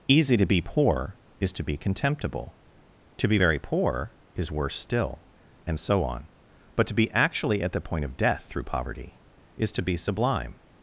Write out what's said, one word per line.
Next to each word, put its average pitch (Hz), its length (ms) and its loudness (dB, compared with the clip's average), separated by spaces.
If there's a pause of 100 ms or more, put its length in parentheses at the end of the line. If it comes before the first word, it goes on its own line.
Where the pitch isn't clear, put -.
easy 135 300 6
To 101 80 6
be 90 160 4
poor 82 560 0 (220)
is 95 140 0
to - 100 -8
be 73 140 -4
contemptible, 95 800 -4 (600)
to - 100 0
be 104 100 4
very 85 240 4
poor 76 540 -2 (220)
is 85 160 -4
worse 73 280 -4
still, - 460 -4 (420)
and 80 120 -2
so 98 260 2
on; 62 240 -6 (480)
but 117 100 4
to 104 80 -6
be 110 160 2
actually 113 520 0
at 92 100 -2
the 90 80 0
point 80 240 -2
of 65 120 -8
death 110 320 0
through - 140 -4
poverty 64 560 -6 (380)
is 107 160 0
to 95 100 -2
be 87 140 0
sublime. 101 640 -2 (220)